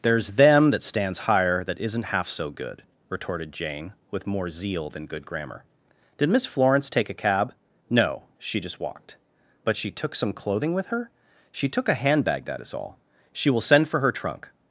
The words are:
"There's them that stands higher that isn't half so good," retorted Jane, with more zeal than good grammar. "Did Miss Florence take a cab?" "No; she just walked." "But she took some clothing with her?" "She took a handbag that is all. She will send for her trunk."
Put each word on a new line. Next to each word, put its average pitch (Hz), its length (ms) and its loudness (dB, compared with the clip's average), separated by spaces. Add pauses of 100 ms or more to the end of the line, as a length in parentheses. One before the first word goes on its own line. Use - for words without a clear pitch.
"There's 117 300 2
them 147 400 8
that 113 100 0
stands 95 380 -2
higher 92 440 2
that 87 160 -6
isn't 110 320 -4
half 92 160 -2
so 78 220 -6
good," 64 320 -10 (280)
retorted 82 420 -8
Jane, 78 420 -8 (160)
with 98 160 -8
more 98 240 -4
zeal 82 400 -6
than 78 160 -10
good 76 220 -12
grammar. 76 360 -10 (540)
"Did 147 120 4
Miss 247 180 2
Florence 135 420 2
take 120 200 0
a - 100 -10
cab?" 101 340 0 (340)
"No; 95 360 2 (160)
she - 200 -6
just 87 200 -10
walked." - 380 -10 (460)
"But 110 140 0
she 101 140 -6
took - 240 -8
some 104 180 -2
clothing 113 400 -2
with 190 140 -4
her?" 240 240 -6 (400)
"She - 180 -4
took - 180 -2
a 131 140 0
handbag 87 440 0
that 67 160 -8
is - 120 -10
all. 50 240 -10 (340)
She - 200 0
will 117 100 2
send 151 260 6
for 151 120 -4
her 127 120 2
trunk." - 380 -8 (200)